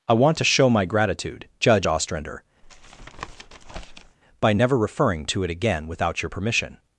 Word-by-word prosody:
I 115 - +4
want 145 +8 +4
to - - -1
show 135 -3 +5
my 110 -6 +2
gratitude, 105 +3 -3
Judge - - +4
Ostrander, - - -4 2.0
by 110 -2 +3
never 125 +6 +2
referring 95 -7 -1
to 100 - -2
it 90 - -4
again 80 -2 -3
without 85 - -4
your - - -7
permission. 105 +3 -3
105 Hz, 145 wpm, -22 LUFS, 90-120 Hz, 2.0 s, show